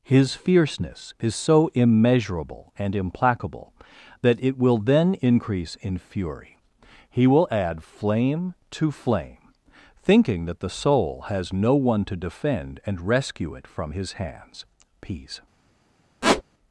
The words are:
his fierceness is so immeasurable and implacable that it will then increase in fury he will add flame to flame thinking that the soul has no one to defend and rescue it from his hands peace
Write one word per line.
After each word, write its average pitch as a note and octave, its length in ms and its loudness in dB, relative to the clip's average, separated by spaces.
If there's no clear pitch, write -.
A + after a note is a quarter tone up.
his C3 320 4
fierceness - 840 0
is A2+ 160 -2
so D#3 380 4
immeasurable A2 1040 2
and G2+ 180 -4
implacable F#2+ 760 -4
that A#2+ 220 2
it C3 140 -2
will B2 200 2
then D3 380 2
increase A2 600 0
in F#2 220 -6
fury E2 600 -10
he B2 180 2
will C3 240 4
add E2+ 320 -4
flame C3 720 -4
to D#3 200 -2
flame F2 640 -6
thinking B2 440 2
that E2+ 140 -8
the F#2 100 -6
soul F2 600 0
has F#2 240 -4
no G#2+ 220 2
one A#2+ 300 0
to F#2+ 100 -8
defend E2+ 720 -6
and F#2+ 160 -6
rescue F#2 540 -4
it C2 120 -20
from D#2+ 260 -10
his F2+ 220 -8
hands - 540 -12
peace C#2 400 -12